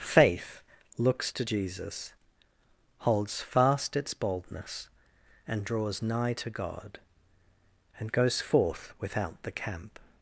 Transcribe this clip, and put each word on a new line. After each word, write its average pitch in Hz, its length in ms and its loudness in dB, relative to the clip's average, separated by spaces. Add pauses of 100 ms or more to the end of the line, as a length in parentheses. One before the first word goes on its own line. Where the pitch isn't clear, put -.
Faith - 600 6 (340)
looks 127 340 2
to - 140 -4
Jesus, 95 720 -4 (840)
holds 104 420 0
fast 135 540 2
its - 180 -4
boldness, 92 760 -6 (600)
and 107 160 -2
draws 107 400 -2
nigh 120 300 0
to 117 180 -6
God, 95 480 -8 (1000)
and 110 120 -6
goes 123 280 2
forth - 600 2
without 95 420 -4
the 92 100 -8
camp. 95 480 -10 (220)